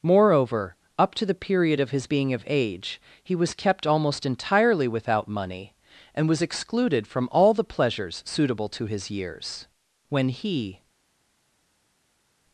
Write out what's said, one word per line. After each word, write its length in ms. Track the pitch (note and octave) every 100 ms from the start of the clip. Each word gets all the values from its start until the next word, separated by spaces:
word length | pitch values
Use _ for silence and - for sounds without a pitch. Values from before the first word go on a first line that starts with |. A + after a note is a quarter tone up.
Moreover, 720 | D#3+ F#3+ G#3+ D#3 B2 A2+ F#2+ - _ -
up 160 | F#3+
to 100 | -
the 100 | G3
period 440 | F#3 - F#3 E3+ D3
of 120 | C3
his 160 | C#3
being 280 | - C#3+ C3+
of 120 | B2+ -
age, 540 | D3 A2+ F2+ - - _ -
he 120 | -
was 180 | F3 E3+
kept 320 | - G3+ F#3+
almost 400 | D#3 D#3 D3+ C#3
entirely 640 | C#3 A#2+ - G3 A#3 F#3 B2+
without 400 | A2+ - G#2+ G2+
money, 480 | G#2 F#2 F#2 G2+ _ _ - -
and 140 | - D#3
was 120 | D#3+
excluded 680 | E3 - - A3+ B3 B2+ G#2
from 220 | C3 B2
all 220 | D3+ G3+
the 120 | G#3+
pleasures 580 | G3+ - B2 A2 F#2 -
suitable 440 | - - C#3+ G#2+ G#2
to 180 | - A2
his 240 | G#2+ F#2
years. 560 | G2+ F2+ - - - - _ _ _ _
When 200 | C#3 C3
he 540 | B2+ G#3+ D#3+ G#2 F#2 _ _ _ _ _ _ _ _ _ _ _ _ _ _ _ _ _